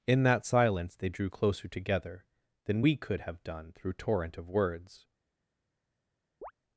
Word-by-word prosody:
In 130 +2 +6
that 125 -4 +5
silence 100 -8 +3
they 95 - -4
drew 95 +2 -4
closer 100 +1 -1
together 95 -1 -4 0.4
than 105 +3 0
we 150 +2 +6
could 105 -7 -5
have 85 +1 -11
done 80 +1 -11
through 95 0 -7
torrent 90 -5 -2
of 85 +1 -12
words. 95 -1 -2
95 Hz, 140 wpm, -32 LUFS, 85-105 Hz, 0.4 s, In